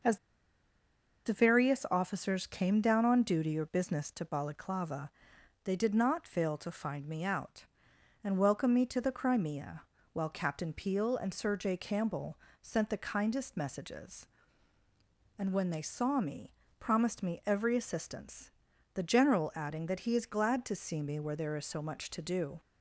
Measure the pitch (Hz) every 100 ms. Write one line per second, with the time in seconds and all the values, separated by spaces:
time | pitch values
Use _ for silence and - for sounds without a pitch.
0 | 240 208 _ _ _ _ _ _ _ _
1 | _ _ - 208 226 240 254 269 - 180
2 | 185 196 - 190 - - 185 208 226 220
3 | 233 247 233 165 156 156 156 180 180 151
4 | 147 - 170 147 147 147 - 190 165 139
5 | 143 _ - - - _ - 185 226 214
6 | 247 339 - - 160 151 175 - 151 143
7 | 143 160 185 175 - - - _ _ _
8 | _ _ 202 190 202 208 247 247 247 254
9 | 262 - 262 247 160 143 - 165 - _
10 | _ 165 156 - 165 - 165 - 196 196
11 | 220 254 196 - 208 202 196 180 - 202
12 | 220 156 143 - - _ - 233 214 202
13 | - 202 214 262 247 - 139 - - 71
14 | - - - _ _ _ _ _ _ _
15 | _ _ _ - 196 190 180 160 - -
16 | 247 285 156 - - _ _ _ - 226
17 | 233 - 180 170 - 202 226 247 - 165
18 | - - - - - _ _ _ _ -
19 | 170 233 285 202 156 160 151 160 165 185
20 | 233 233 - 208 214 262 - 190 - 156
21 | 143 151 151 151 156 151 - 156 151 -
22 | - - 156 180 147 147 _ _